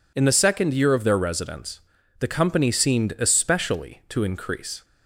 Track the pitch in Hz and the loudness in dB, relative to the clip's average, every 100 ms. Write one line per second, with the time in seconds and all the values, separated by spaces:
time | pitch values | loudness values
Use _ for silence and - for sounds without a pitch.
0 | _ - 135 131 196 196 180 135 139 131 | _ 0 2 4 2 2 -2 2 2 4
1 | 110 101 87 85 85 80 - - _ _ | 2 2 0 -4 -8 -10 -14 -16 _ _
2 | _ _ 123 - 170 165 131 - 139 123 | _ _ -6 0 0 2 0 2 2 2
3 | 110 - 117 - - 175 - 87 69 - | 0 0 0 2 0 -2 -2 -6 -6 -18
4 | _ 123 101 92 - 90 - - _ _ | _ -2 -2 -4 -8 -8 -8 -14 _ _